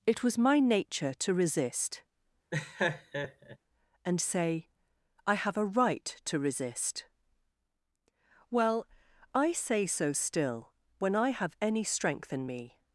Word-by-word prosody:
It 225 +2 +3
was 245 -2 +3
my 265 +5 +6
nature 200 - +2
to 190 +8 0
resist, 165 -9 0 2.0
and 180 -1 0
say, 165 -2 0 0.6
'I 205 - +4
have 205 +1 -1
a 210 0 +2
right 240 +3 +2 0.2
to 160 - 0
resist.' 140 - -2 1.5
Well, 230 -1 +2 0.5
I 295 +6 +3
say 215 - +1
so 160 -4 +1
still 135 -5 -1 0.3
when 195 +1 +1
I 235 +5 +4
have 180 - -3
any 220 +1 +1
strength 160 -7 -1
in 130 -1 -4
me. 125 -1 -10
190 Hz, 120 wpm, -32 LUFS, 145-225 Hz, 2.0 s, my